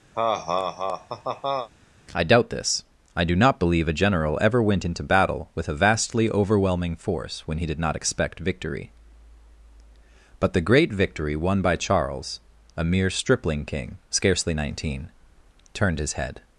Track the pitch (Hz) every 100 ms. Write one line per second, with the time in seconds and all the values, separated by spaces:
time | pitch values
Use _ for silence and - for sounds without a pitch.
0 | _ 113 113 101 82 90 92 85 95 90
1 | - 113 135 117 139 135 117 _ _ _
2 | - - 82 117 113 - - - - _
3 | _ - 85 87 127 139 87 85 78 76
4 | 98 90 78 73 110 123 104 95 87 85
5 | 71 95 85 71 73 - 82 76 101 113
6 | - 117 113 101 98 107 95 90 87 82
7 | - 80 57 - - 80 80 76 80 73
8 | - - 80 - 80 - 78 67 - -
9 | - - - - - - - - - -
10 | _ - _ - 92 95 82 135 170 98
11 | 90 - 76 76 87 98 90 82 - 95
12 | 69 67 - - _ _ - - 82 92
13 | 95 - - 127 87 73 73 76 64 95
14 | _ - 98 90 - 78 73 - 78 67
15 | 82 _ - _ _ _ _ - 98 76
16 | 76 - 64 - _